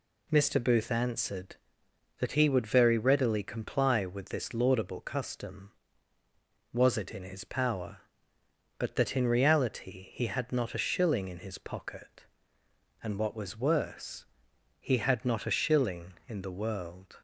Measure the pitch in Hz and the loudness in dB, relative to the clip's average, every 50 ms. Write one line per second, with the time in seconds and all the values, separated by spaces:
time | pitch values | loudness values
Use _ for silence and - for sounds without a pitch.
0 | _ _ _ _ _ _ 151 151 - - - 139 120 131 120 113 - - 120 117 | _ _ _ _ _ _ 2 2 2 4 0 2 4 6 4 4 4 2 0 0
1 | 120 123 117 - - - 104 92 95 - - _ _ _ _ _ _ _ _ _ | 0 0 -2 -4 -4 -4 -6 -6 -8 -10 -18 _ _ _ _ _ _ _ _ _
2 | _ _ _ _ 123 - - 147 151 147 135 127 110 110 - 127 120 117 117 113 | _ _ _ _ -4 0 2 2 4 4 4 2 2 4 4 6 6 6 4 4
3 | 110 131 139 - 135 117 107 107 101 - - 110 104 - - 143 135 135 123 110 | 4 4 4 4 4 2 2 0 -2 -4 -6 -6 -6 -2 0 2 4 4 4 2
4 | 98 90 92 98 90 - - 95 - - - 113 123 131 131 113 98 90 92 87 | 0 -2 -6 -8 -8 -6 -6 -6 -6 -4 -2 2 4 4 4 2 0 -4 -6 -8
5 | _ - - 143 127 - - _ - 92 90 90 98 101 _ _ _ _ _ _ | _ -4 -4 -4 -4 -4 -8 _ -10 -10 -10 -12 -16 -18 _ _ _ _ _ _
6 | _ _ _ _ _ _ _ _ _ _ _ _ _ _ - 120 127 127 110 110 | _ _ _ _ _ _ _ _ _ _ _ _ _ _ 2 4 4 4 4 0
7 | 95 - - 98 92 92 92 98 - _ - 135 127 123 107 92 90 90 98 - | -6 -6 -8 -10 -10 -10 -10 -12 -12 _ -4 -2 0 0 0 -2 -6 -8 -12 -16
8 | _ _ _ _ _ _ _ _ _ _ _ _ _ _ _ _ 127 117 - - | _ _ _ _ _ _ _ _ _ _ _ _ _ _ _ _ -6 -2 0 0
9 | 120 - - 131 127 120 120 120 131 147 160 156 131 110 - - - 95 92 95 | 0 2 2 0 2 2 4 4 4 4 4 4 2 0 -4 -8 -14 -12 -14 -14
10 | 95 - - - 123 101 - 135 120 - 127 123 117 113 - 113 - - - - | -16 -16 -6 -4 -4 -2 -2 -4 -4 -2 -2 -2 -2 -2 -4 -4 -4 -4 0 0
11 | 180 170 139 104 95 92 90 85 95 95 92 - _ - - - - - - 95 | 2 2 2 0 0 -4 -8 -8 -10 -10 -12 -10 _ -8 -8 -8 -8 -10 -12 -12
12 | - - _ - - _ _ _ _ _ _ _ _ _ _ _ _ _ _ _ | -14 -16 _ -20 -20 _ _ _ _ _ _ _ _ _ _ _ _ _ _ _
13 | - 110 101 98 107 104 - 110 104 90 98 110 120 147 165 147 95 82 - - | -6 -4 -2 0 -2 -2 -2 -4 -8 -8 -6 -2 0 2 2 2 0 -4 -8 -14
14 | - - - - - _ _ _ _ _ _ _ _ _ _ _ _ - 131 117 | -14 -14 -14 -14 -16 _ _ _ _ _ _ _ _ _ _ _ _ 0 0 2
15 | 101 135 127 117 - 127 117 107 - 110 - - - - 156 147 131 101 87 87 | 2 0 0 0 0 -2 -2 0 -2 -2 -2 -2 2 4 4 4 4 2 -2 -6
16 | 85 95 90 - _ - 113 101 92 95 90 92 104 113 110 98 87 85 87 92 | -10 -14 -18 -20 _ -8 -8 -6 -4 -6 -4 -4 -2 -2 -2 -4 -4 -8 -10 -14
17 | 95 _ - - | -18 _ -20 -20